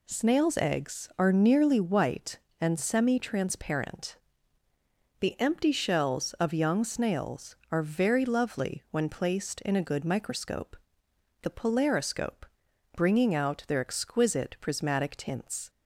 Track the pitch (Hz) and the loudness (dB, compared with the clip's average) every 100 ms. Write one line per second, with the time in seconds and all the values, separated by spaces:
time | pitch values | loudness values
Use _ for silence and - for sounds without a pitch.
0 | - - 220 262 320 - 147 139 143 - | -10 -2 2 4 4 2 0 -2 -4 -12
1 | - - 185 190 214 277 302 254 175 202 | -12 0 4 6 6 6 6 4 4 2
2 | 139 - - - _ _ 165 165 - 226 | 2 -2 -10 -16 _ _ -2 0 0 2
3 | 240 254 - 202 190 - - 143 - - | 2 2 0 -2 -2 -4 -4 -4 -4 -10
4 | - - _ _ _ _ _ _ _ _ | -14 -16 _ _ _ _ _ _ _ _
5 | _ _ 190 - 262 339 320 269 - 170 | _ _ -4 0 0 2 0 0 0 2
6 | 143 131 - - 170 160 160 190 226 - | 2 0 -4 -2 -2 2 2 2 -2 -2
7 | 233 151 110 127 - - _ 160 156 156 | 0 0 -4 -8 -14 -20 _ -4 -2 0
8 | 190 247 254 233 240 - 131 - _ 156 | 2 2 2 0 -2 -2 -4 -6 _ -2
9 | 156 - 180 190 - - - 196 165 147 | -2 -2 -2 0 -4 -8 0 0 0 -2
10 | 165 202 - - - - - - _ _ | 0 -2 -2 -10 -6 -8 -8 -16 _ _
11 | _ _ _ _ - - 226 233 294 190 | _ _ _ _ -8 -4 -2 2 2 0
12 | - - - - - _ _ _ _ - | -2 -6 -6 -10 -20 _ _ _ _ 0
13 | 170 220 247 151 143 147 - 143 127 - | 2 4 2 2 -2 -4 -2 -2 -2 -6
14 | - - 240 139 - - - 147 151 139 | -4 0 2 0 -6 -6 -6 -4 -2 -2
15 | 143 - - 127 - - - _ | -2 -6 -8 -8 -8 -12 -12 _